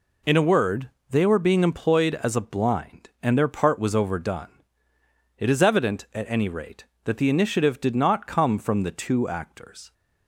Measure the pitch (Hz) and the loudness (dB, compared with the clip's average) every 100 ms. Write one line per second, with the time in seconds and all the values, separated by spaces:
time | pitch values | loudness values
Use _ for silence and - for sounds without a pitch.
0 | _ _ - 156 156 180 98 107 131 _ | _ _ 0 2 4 2 2 -2 -8 _
1 | _ 135 190 214 175 185 175 165 - 160 | _ 0 2 2 2 2 2 0 2 2
2 | 160 - 120 117 104 98 117 98 - - | 2 -2 -2 -2 -4 -2 0 -2 -6 -20
3 | - _ 120 127 147 - 151 131 107 107 | -20 _ 0 2 0 2 2 2 0 0
4 | 98 92 85 87 95 _ _ _ _ _ | 0 -4 -4 -8 -12 _ _ _ _ _
5 | _ _ _ _ 110 135 190 214 110 101 | _ _ _ _ -2 2 2 2 -2 -4
6 | - 117 107 117 101 82 76 - - _ | -8 -10 -4 -2 -2 -6 -12 -18 -20 _
7 | - - 135 147 208 - 151 123 135 120 | -6 -2 0 2 0 0 0 0 -2 0
8 | 151 220 - - 147 104 - 104 90 - | 0 0 -2 0 0 0 0 -2 -2 -6
9 | - 123 104 85 78 - - - - _ | -2 -2 -2 -6 -10 -18 -20 -20 -20 _
10 | _ _ | _ _